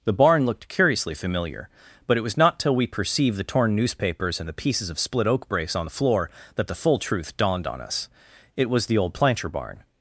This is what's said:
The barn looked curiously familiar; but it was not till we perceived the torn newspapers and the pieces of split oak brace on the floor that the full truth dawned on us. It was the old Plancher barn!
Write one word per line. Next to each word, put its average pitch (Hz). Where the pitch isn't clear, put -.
The 110
barn 143
looked 117
curiously 135
familiar; 85
but 120
it 113
was 110
not 165
till 139
we 123
perceived 113
the 95
torn 113
newspapers 92
and 82
the 78
pieces 117
of 80
split 113
oak 131
brace 85
on 85
the 82
floor 113
that -
the -
full 151
truth -
dawned 92
on 64
us. -
It 131
was 120
the 113
old 90
Plancher 120
barn! 58